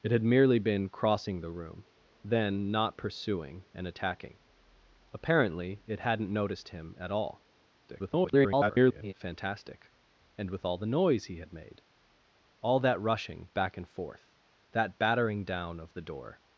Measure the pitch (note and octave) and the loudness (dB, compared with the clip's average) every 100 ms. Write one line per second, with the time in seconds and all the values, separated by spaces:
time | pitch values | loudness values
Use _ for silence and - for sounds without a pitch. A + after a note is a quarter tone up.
0 | G#2+ A#2 A2 B2+ C3+ A#2 G#2 G2+ G2 - | 2 2 6 6 8 6 4 0 -2 0
1 | G#2+ G#2 - F#2 E2 E2+ E2 E2+ - _ | 2 2 -2 -6 -6 -10 -10 -14 -20 _
2 | _ _ G2+ A#2 G#2 G2 G2+ G#2+ A2 - | _ _ -2 0 2 0 0 0 0 -2
3 | G#2 - - F#2+ C#2+ F2+ - - F2+ - | -8 -6 -4 -4 -4 -12 -14 -10 -10 -4
4 | F#2+ F2+ - - _ _ _ _ _ _ | -4 -4 -12 -20 _ _ _ _ _ _
5 | _ - - E3 A2 E2 F2 G#2 - G#2 | _ -10 0 2 2 0 -6 -8 -8 -4
6 | A#2+ A2 G2+ G#2 G2+ F#2+ - F2 D#2+ - | 0 0 0 0 0 -4 -8 -12 -12 -12
7 | F2+ G2+ F2+ - _ _ _ _ _ - | -4 -2 -4 -8 _ _ _ _ _ -10
8 | G2 E3 F3+ C#3 A#2+ C3 C#3 - B2+ - | -2 0 4 4 6 4 4 6 6 6
9 | G#2+ - F2+ F2 G2 G2+ - - - _ | -10 -8 -10 -6 -6 -6 -12 -18 -20 _
10 | _ _ _ - G2 F#2 F2+ F2+ G#2+ C#3 | _ _ _ -10 -8 -4 -4 -4 -2 2
11 | F#3 A#2 - F2 F2+ E2 A1+ - _ _ | 2 2 -2 -12 -12 -16 -16 -20 _ _
12 | _ _ _ _ _ _ A2+ C3 B2+ F#2+ | _ _ _ _ _ _ 2 4 4 2
13 | G#2+ A2 - E2+ F2+ - F#2 - F2+ - | 0 0 -2 -12 -6 -2 -2 -2 -12 -8
14 | D#2+ - _ _ _ _ _ A2+ G#2+ - | -10 -10 _ _ _ _ _ 0 0 0
15 | A2 A#2 A2+ G#2 F#2+ F2+ F2 E2+ D#2+ F2+ | 2 2 2 0 -4 -4 -6 -8 -10 -12
16 | D#2+ C#2+ A1+ - _ | -10 -10 -12 -18 _